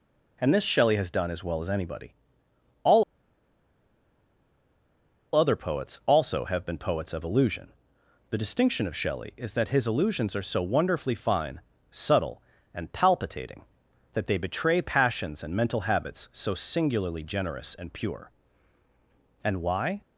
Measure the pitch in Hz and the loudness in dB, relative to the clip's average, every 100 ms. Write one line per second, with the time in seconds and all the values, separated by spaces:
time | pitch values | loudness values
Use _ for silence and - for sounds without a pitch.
0 | _ _ _ _ 127 196 - - 117 104 | _ _ _ _ 2 2 2 4 6 4
1 | 92 98 87 82 90 82 85 101 85 - | 2 0 -2 -4 -4 -4 -2 -2 -2 -8
2 | - _ _ _ _ _ _ _ 147 214 | -12 _ _ _ _ _ _ _ 4 6
3 | 208 _ _ _ _ _ _ _ _ _ | 4 _ _ _ _ _ _ _ _ _
4 | _ _ _ _ _ _ _ _ _ _ | _ _ _ _ _ _ _ _ _ _
5 | _ _ _ 147 156 110 90 73 65 - | _ _ _ 4 4 2 0 -4 -4 -6
6 | - 147 - 80 60 90 87 82 - 80 | 4 4 4 -4 -2 -4 -4 -6 -2 -4
7 | 76 82 82 113 123 - 50 _ _ _ | -4 -6 0 2 2 0 -12 _ _ _
8 | _ _ _ 107 110 - 254 - 95 - | _ _ _ -4 -2 2 0 2 -2 -2
9 | - 65 - - 120 - 110 139 117 113 | -4 -4 -10 -10 -4 -2 2 2 2 0
10 | 214 190 107 101 95 98 90 127 180 175 | 0 0 -2 -2 -2 -2 0 0 2 -2
11 | - 117 - 92 76 76 _ _ _ - | -2 -2 0 0 -2 -10 _ _ _ -6
12 | - 143 71 58 _ _ _ - 85 - | 4 4 2 -8 _ _ _ -10 -10 2
13 | 185 175 80 73 62 - - _ _ _ | 4 4 -2 -8 -10 -14 -20 _ _ _
14 | _ - 101 98 90 - 160 175 175 - | _ -6 0 0 0 -2 2 0 2 2
15 | 127 - 85 73 80 95 117 117 98 95 | 2 0 -6 -6 -4 0 0 0 0 0
16 | 73 - - - - 95 - 170 156 113 | 0 -10 -10 -6 -4 -2 0 0 0 0
17 | 92 82 76 98 90 67 - - 85 - | -2 -6 -4 -4 -4 -4 -8 -8 -10 -6
18 | 104 - - _ _ _ _ _ _ _ | -6 -6 -14 _ _ _ _ _ _ _
19 | _ _ _ _ 107 95 85 92 135 202 | _ _ _ _ 0 0 0 0 -2 -4
20 | _ | _